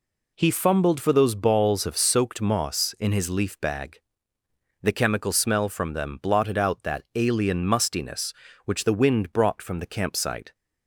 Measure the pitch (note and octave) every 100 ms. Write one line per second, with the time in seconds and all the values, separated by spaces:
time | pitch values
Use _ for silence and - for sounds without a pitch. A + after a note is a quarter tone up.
0 | _ _ _ _ E3 - F3+ F#3+ F3+ D3
1 | D3+ C#3 C3+ G#2+ A2 A2 G#2 G2+ E2+ -
2 | - B2 B2 - G#2 G#2 D2 - - -
3 | G#2 G2+ F2 F#2 G2+ - D2+ C#2 C#2 -
4 | _ _ _ _ _ _ _ _ G2+ -
5 | A2+ G#2+ G2+ - A#2 G#2+ G#2 - E2+ D2+
6 | D2 C#2+ F#2+ G#2 G#2+ G2+ G2 F2 E2 C#2+
7 | _ A#2+ A#2+ A2+ G2+ F2+ F2+ A#2 - F2+
8 | B1+ - - - - - - F#2+ - G2+
9 | C3+ A#2+ F2+ A2+ A2 - - F2+ E2+ -
10 | F2+ - C#2 A#1 A1 _ _ _